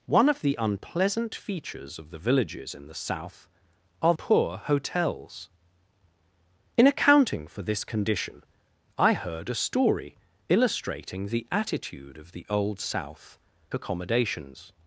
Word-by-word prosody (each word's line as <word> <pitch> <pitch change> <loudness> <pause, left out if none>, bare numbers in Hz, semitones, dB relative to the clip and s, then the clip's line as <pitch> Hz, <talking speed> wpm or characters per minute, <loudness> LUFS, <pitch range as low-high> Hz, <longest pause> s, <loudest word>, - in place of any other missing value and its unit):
One 270 - +6
of 295 - 0
the 140 -1 +1
unpleasant 185 - -1
features 160 - -8
of 80 0 -15
the 80 - -11
villages 110 - 0
in 70 0 -15
the 80 - -16
South - - -6 0.5
are 165 +1 +6
poor 170 +6 +2
hotels. 150 +4 -2 1.3
In 240 - +9
accounting 280 - +6
for 100 - -10
this 105 +2 -1
condition 110 -3 -2 0.5
I - - +6
heard 80 -1 -5
a - - -2
story - - +1 0.3
illustrating 95 +2 0
the 115 +2 -3
attitude 70 +1 -4
of 80 +3 -18
the 90 - -12
old 105 -1 -1
South - - -6 0.4
accommodations. 90 - -3
105 Hz, 125 wpm, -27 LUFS, -, 1.3 s, In